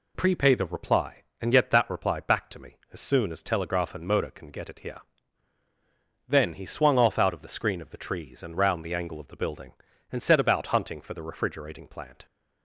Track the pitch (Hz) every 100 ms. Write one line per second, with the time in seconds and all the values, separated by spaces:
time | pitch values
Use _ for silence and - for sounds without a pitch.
0 | _ - 185 185 139 107 90 87 - 107
1 | 71 - _ _ 117 127 - 117 - 87
2 | 101 80 - 110 _ - 65 _ _ -
3 | - 139 98 80 - 107 92 92 87 82
4 | 87 104 87 - 73 95 85 - 87 -
5 | _ _ _ _ _ _ _ _ _ _
6 | _ _ _ 139 101 85 95 - 151 131
7 | 117 - 98 82 - - 110 90 78 -
8 | - 90 71 64 85 85 98 85 82 87
9 | 85 78 73 - 85 73 65 _ _ _
10 | _ 123 - 151 123 87 - 117 98 78
11 | - 85 80 - 95 82 76 78 76 -
12 | 65 - - _ _ _